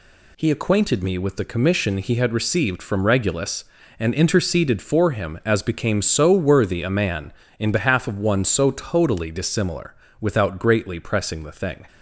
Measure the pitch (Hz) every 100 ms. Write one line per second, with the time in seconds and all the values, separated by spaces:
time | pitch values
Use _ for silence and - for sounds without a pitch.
0 | _ _ _ - 156 151 - 196 208 104
1 | 95 92 95 - 98 117 143 180 - 98
2 | 92 117 123 113 - 180 120 90 - 98
3 | 98 127 104 82 95 - - _ - -
4 | 113 117 165 185 - 175 156 107 - 151
5 | 175 113 82 80 110 107 - 110 113 104
6 | - - 160 196 143 147 101 87 85 98
7 | 101 82 73 - _ _ 107 107 131 127
8 | - 101 107 98 92 - 139 131 - 170
9 | 165 92 82 82 - - 92 71 - -
10 | _ _ 107 113 98 92 113 113 98 87
11 | - 101 - 80 76 - 95 - - _